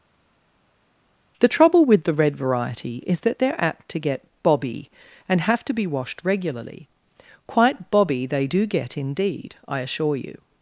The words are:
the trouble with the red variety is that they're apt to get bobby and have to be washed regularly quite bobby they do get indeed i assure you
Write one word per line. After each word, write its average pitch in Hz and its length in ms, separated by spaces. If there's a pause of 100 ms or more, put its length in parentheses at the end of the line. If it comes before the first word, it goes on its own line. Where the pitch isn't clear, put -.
(1400)
the 247 100
trouble 330 360
with 208 200
the 160 100
red 147 220
variety 123 640 (100)
is 175 120
that - 180
they're 262 220
apt - 280
to 165 100
get 143 260 (200)
bobby 135 440 (400)
and 185 120
have 226 240
to 262 80
be 220 140
washed 135 360
regularly 156 640 (600)
quite 240 420
bobby 156 340
they 139 220
do 185 220
get 139 320
indeed 143 560 (120)
i 135 140
assure 147 360
you - 180 (260)